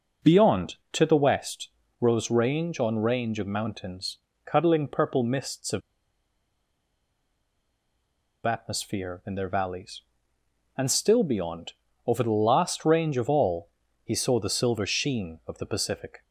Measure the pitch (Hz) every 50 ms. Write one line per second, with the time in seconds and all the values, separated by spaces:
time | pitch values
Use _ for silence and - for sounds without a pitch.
0 | _ _ _ _ _ 156 170 196 196 196 117 92 85 80 - _ _ _ - -
1 | 165 151 - 175 - 131 107 - - - - _ - _ _ _ _ _ _ _
2 | 120 117 117 110 107 - 117 117 117 127 143 156 165 170 165 - 120 110 113 110
3 | 104 113 127 123 120 113 110 107 98 98 101 104 110 113 101 - - 95 90 92
4 | - - - _ _ _ _ _ _ - - 151 156 170 165 156 147 135 - -
5 | 151 - - 135 120 117 131 135 - - - - - - - 98 _ _ _ _
6 | _ _ _ _ _ _ _ _ _ _ _ _ _ _ _ _ _ _ _ _
7 | _ _ _ _ _ _ _ _ _ _ _ _ _ _ _ _ _ _ _ _
8 | _ _ _ _ _ _ _ _ - 117 113 - _ - 107 - - - - 98
9 | 92 90 90 90 _ 104 95 98 95 90 95 98 95 92 90 90 - - - -
10 | _ _ _ _ _ _ _ _ _ _ _ _ _ _ _ - 135 131 - -
11 | - - 220 247 220 147 120 98 87 82 85 85 82 - - _ _ _ _ _
12 | _ - 117 - 120 117 107 107 107 113 127 156 175 - - - - 156 160 165
13 | 165 156 139 123 113 143 147 151 123 92 85 85 - _ _ _ _ _ _ _
14 | _ - 113 - - - 127 113 95 98 - - 131 120 117 107 101 - - -
15 | - 147 131 113 95 82 80 - _ - 87 - - - 113 98 - - 85 -
16 | - - - - _ _